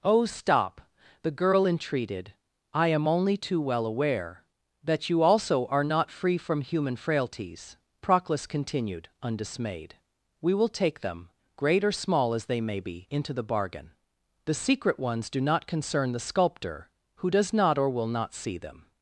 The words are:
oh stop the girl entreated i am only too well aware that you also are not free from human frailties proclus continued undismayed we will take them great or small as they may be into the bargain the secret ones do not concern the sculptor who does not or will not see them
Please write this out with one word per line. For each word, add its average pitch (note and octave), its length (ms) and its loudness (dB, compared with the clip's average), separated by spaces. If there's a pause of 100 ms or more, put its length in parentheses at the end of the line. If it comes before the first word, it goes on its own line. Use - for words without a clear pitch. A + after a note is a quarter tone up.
oh A3+ 220 4
stop B2 560 2 (420)
the D#3+ 80 0
girl F#3+ 340 4
entreated A#2+ 680 -2 (400)
i E3 160 2
am D#3 180 2
only F#3 300 2
too F3+ 240 -2
well B2 260 0
aware A2 600 -2 (380)
that D3+ 260 -2
you E3 120 4
also E3 440 4
are C#3+ 180 0
not D#3 260 0
free F3+ 280 0
from D3+ 240 -2
human C#3 340 -2
frailties A#2 800 -4 (240)
proclus F3+ 460 0
continued A#2 640 -4 (120)
undismayed G#2+ 760 -6 (440)
we F3 140 2
will A3 160 2
take - 320 0
them F2 300 -8 (260)
great F3 260 2
or G#3 80 2
small C3+ 420 0
as A2+ 120 -2
they A#2+ 160 -2
may G#2+ 180 -2
be F2+ 300 -10
into C#3+ 240 -4
the A#2+ 100 -4
bargain G2 480 -4 (540)
the D#3 80 0
secret C4 440 0
ones A#2 320 -2
do C3 120 -2
not D3+ 260 0
concern C#3 460 -2
the A#2+ 120 -4
sculptor F#2 640 -2 (260)
who F3+ 140 -2
does F#3+ 240 2
not F#3 240 4
or C#3 140 2
will A#2+ 160 -2
not A2+ 300 -4
see G2 200 -6
them C#2 300 -14 (160)